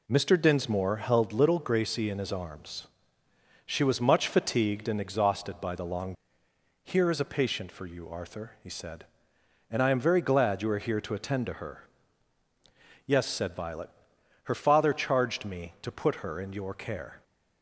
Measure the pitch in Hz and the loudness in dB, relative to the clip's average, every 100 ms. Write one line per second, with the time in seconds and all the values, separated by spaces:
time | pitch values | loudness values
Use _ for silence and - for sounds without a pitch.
0 | - 135 - 185 156 143 127 104 95 107 | 2 0 4 6 6 4 2 0 0 -2
1 | 110 117 104 107 151 170 - 113 107 - | 4 4 4 4 4 4 2 0 0 -2
2 | 107 101 95 95 85 76 - - - _ | -2 -2 -4 -4 -6 -12 -14 -16 -16 _
3 | _ _ _ _ _ _ - - 139 123 | _ _ _ _ _ _ -10 0 0 4
4 | 123 170 - 185 - 123 107 104 113 104 | 4 4 4 0 2 0 2 0 -2 -4
5 | 95 101 101 98 - 92 92 90 87 90 | -4 2 2 2 -6 -6 -6 -6 -4 -4
6 | 92 92 _ _ _ _ _ _ - 185 | -6 -10 _ _ _ _ _ _ -2 0
7 | 175 160 139 - 127 - 92 - 92 87 | 2 0 -2 0 0 -2 -8 -10 -12 -10
8 | 85 85 87 107 110 - 92 - 85 82 | -10 -10 -10 -10 -12 -14 -14 -12 -10 -12
9 | - _ _ _ _ _ _ 113 131 131 | -18 _ _ _ _ _ _ 0 2 2
10 | 139 180 - 135 117 95 110 104 110 107 | 4 2 4 4 4 0 -2 -2 -2 -4
11 | - 104 - 131 107 82 80 67 - _ | -2 -8 -4 -4 -4 -8 -12 -14 -20 _
12 | _ _ _ _ _ _ _ _ - - | _ _ _ _ _ _ _ _ -20 -18
13 | - 135 - - 98 85 82 82 87 _ | 0 2 2 -4 -4 -4 -8 -8 -12 _
14 | _ _ _ _ - 131 147 151 156 143 | _ _ _ _ -8 0 4 6 4 0
15 | - 131 123 - 104 90 87 - - - | 0 2 2 -4 -8 -8 -10 -12 -12 -2
16 | 156 - 92 80 98 98 95 98 - 95 | -2 -2 -8 -8 -8 -8 -8 -8 -8 -8
17 | 62 - _ _ _ _ | -8 -16 _ _ _ _